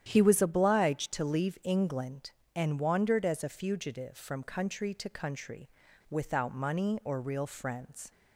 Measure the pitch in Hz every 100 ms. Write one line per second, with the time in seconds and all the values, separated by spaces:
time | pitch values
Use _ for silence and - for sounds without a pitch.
0 | - 214 208 202 180 170 196 214 170 139
1 | - - 147 156 185 - 180 185 190 131
2 | 127 139 - _ _ 170 160 143 151 180
3 | 208 226 190 156 147 - 190 196 147 127
4 | 127 - - 135 131 - 190 - 208 196
5 | 196 - 151 139 - 113 135 _ _ _
6 | _ 151 - 147 123 127 135 170 202 214
7 | - 135 127 139 143 - 135 123 127 -
8 | - _ _